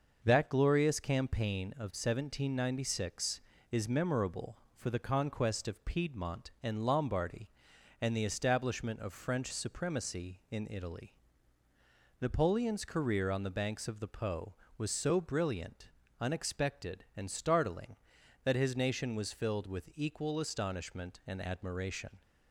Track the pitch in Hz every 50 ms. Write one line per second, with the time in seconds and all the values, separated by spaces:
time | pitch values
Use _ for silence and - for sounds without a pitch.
0 | _ _ _ _ - 110 120 143 151 - - 131 143 143 143 147 147 151 143 -
1 | - - 139 131 131 127 - 117 110 104 98 95 92 98 - 143 110 98 - -
2 | - 120 117 127 147 143 - - 139 135 135 127 127 127 127 131 135 - - -
3 | 95 85 - - - - - - - - - - _ _ - 117 107 110 123 143
4 | 175 180 156 117 101 92 85 95 - - - - - _ _ - - 123 113 120
5 | - - 135 139 143 147 - - 127 113 110 - - 113 98 - _ - - 175
6 | 175 165 135 101 90 85 85 - - - - _ - 117 107 107 110 120 135 156
7 | 156 120 101 92 87 90 - - 110 - _ _ _ - - - - - - _
8 | 113 113 113 113 110 101 - - - 127 127 127 127 127 110 - 117 117 110 110
9 | 110 98 - - - - 123 127 131 - - - - 117 - - 175 180 160 123
10 | - - - 92 87 90 92 - _ _ 113 107 107 - 110 98 90 85 85 90
11 | - 104 _ _ _ _ _ _ _ _ _ _ _ _ _ _ _ _ _ _
12 | _ _ _ _ 127 123 - 147 151 175 202 233 240 226 214 196 - - - 165
13 | 147 123 107 98 95 95 95 98 98 95 92 107 104 104 110 - - - 110 107
14 | 110 98 - - 117 101 87 82 87 101 - _ - - - - 110 104 - -
15 | - 143 165 185 170 - 135 151 170 151 113 87 82 - - _ - - _ -
16 | _ _ _ _ 120 123 160 165 - - - - 143 139 - - - - 98 -
17 | - _ _ 104 98 95 - - - 156 165 170 147 101 85 87 104 - 143 _
18 | _ _ _ - - - - _ _ 131 127 123 135 131 127 127 131 131 120 -
19 | 135 123 113 107 101 - - - 117 110 107 104 95 95 95 92 - - - 151
20 | 147 151 _ - 151 156 151 156 156 - - - 104 95 92 90 82 - - 92
21 | 90 90 - - _ - 95 95 95 90 92 - - 92 90 90 92 95 90 -
22 | - - - - _ _ _ _ _ _